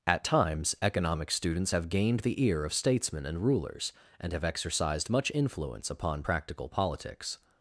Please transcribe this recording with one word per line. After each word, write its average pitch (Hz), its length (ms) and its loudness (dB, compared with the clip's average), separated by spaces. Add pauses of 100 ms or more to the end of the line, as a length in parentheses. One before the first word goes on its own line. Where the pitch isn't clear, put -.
At 87 160 2
times 80 580 4
economic 82 480 2
students 90 440 0
have 85 180 0
gained 107 300 2
the 123 220 0
ear 85 220 2
of 78 80 -4
statesmen 98 540 0
and 82 160 -4
rulers, 110 500 0 (260)
and 85 140 -4
have 82 140 -2
exercised 80 640 -2
much 131 220 2
influence 78 580 -2
upon 76 340 -2
practical 76 480 -2
politics. - 720 -4 (220)